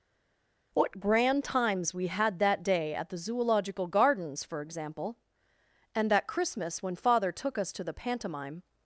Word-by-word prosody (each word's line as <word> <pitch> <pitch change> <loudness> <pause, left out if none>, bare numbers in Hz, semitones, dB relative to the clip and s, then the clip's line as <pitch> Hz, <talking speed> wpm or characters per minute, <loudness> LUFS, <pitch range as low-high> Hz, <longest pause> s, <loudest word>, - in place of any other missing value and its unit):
what 195 - +1
grand 240 +8 +4
times 200 -10 +1
we 180 0 -3
had 195 +2 +1
that 200 -4 +3
day 165 -6 +1
at 165 - -5
the 180 - -6
Zoological 205 -2 0
Gardens, 175 - +3
for 155 -3 -7
example! 160 +7 -8 0.8
and 220 -1 +1
that 200 -2 +5
Christmas 215 - -3
when 185 -2 -4
father 230 -2 +4
took 260 +8 -5
us 195 -3 -1
to 190 - -8
the 165 - -5
pantomime! 175 - -6
195 Hz, 155 wpm, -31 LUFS, 170-225 Hz, 0.8 s, that